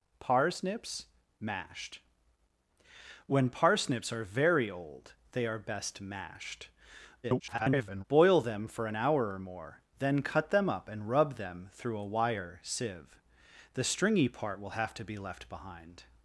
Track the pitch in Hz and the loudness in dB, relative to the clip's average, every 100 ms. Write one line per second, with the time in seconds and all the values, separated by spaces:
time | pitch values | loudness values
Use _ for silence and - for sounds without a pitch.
0 | _ _ - 127 160 - 185 226 - - | _ _ 2 4 4 0 -4 -6 -8 -12
1 | - _ _ _ 110 98 - 90 - - | -12 _ _ _ -6 -6 -8 -12 -14 -14
2 | _ _ _ _ _ _ _ _ _ - | _ _ _ _ _ _ _ _ _ -20
3 | - - - 139 127 - 165 214 - 117 | -20 -20 2 4 4 4 4 4 0 -2
4 | - 117 104 107 156 165 107 90 80 67 | -2 -6 -4 2 4 4 2 -4 -10 -14
5 | - - _ 127 117 110 101 104 - - | -18 -20 _ -4 -2 -4 -6 -6 -8 -10
6 | 98 98 82 98 - - - _ - - | -10 -10 -10 -12 -14 -14 -16 _ -20 -20
7 | - - 95 92 - - 113 139 98 98 | -20 -10 -2 0 0 -2 2 2 0 -10
8 | 98 147 180 175 117 104 107 - 110 107 | 4 8 10 8 4 -4 -6 -4 -4 0
9 | 127 151 110 95 95 90 78 - _ _ | 2 2 0 -4 -10 -12 -14 -18 _ _
10 | 135 139 135 156 151 202 190 98 - 107 | 2 2 2 0 2 2 2 -2 -6 -8
11 | 107 131 151 113 95 87 90 - 120 110 | 0 2 2 0 -8 -8 -14 -8 -6 -6
12 | 101 110 117 107 87 90 - - 120 90 | -2 0 0 0 -6 -14 -10 -6 -6 -8
13 | 69 - _ _ - - - - 123 - | -16 -20 _ _ -20 -20 -10 -4 -2 2
14 | 196 208 127 - 107 95 101 110 110 - | 4 4 2 0 -6 -6 -6 -2 -4 -4
15 | 101 107 98 87 - 90 92 85 82 90 | -10 -8 -8 -10 -12 -14 -12 -14 -16 -20
16 | - _ | -20 _